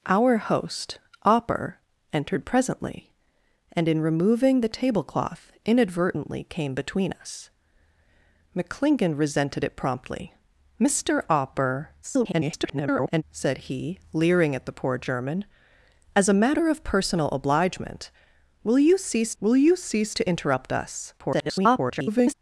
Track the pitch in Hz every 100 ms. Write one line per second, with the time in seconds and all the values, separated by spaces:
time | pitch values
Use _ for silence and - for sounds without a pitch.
0 | - 190 247 226 - 160 160 - - -
1 | _ - 202 233 - - - - _ _
2 | _ 156 143 151 - 247 254 - - -
3 | _ _ _ _ _ _ _ - 165 160
4 | 160 160 190 233 269 262 220 - 254 202
5 | 139 - - - - _ - 247 214 175
6 | 180 156 - 135 143 - 143 131 139 190
7 | 190 - - - - _ _ _ _ _
8 | _ _ _ _ _ 180 - - 285 285
9 | 180 143 151 147 143 151 143 - 143 123
10 | - - - _ _ _ _ _ 254 -
11 | - 294 - 151 135 - 135 131 156 _
12 | - 269 226 - 147 - - 269 285 277
13 | - 165 - - 156 135 - 131 135 190
14 | - 160 165 180 156 131 - - 139 127
15 | - 127 127 175 - _ _ _ _ _
16 | _ - 196 196 233 302 330 302 - 196
17 | - 180 147 135 139 147 185 - - -
18 | - _ _ _ _ _ 208 262 294 381
19 | - 226 226 - 208 262 302 359 - 214
20 | 214 - - 170 151 131 - 127 - -
21 | - _ - 147 147 - 190 247 127 -
22 | 147 220 247 -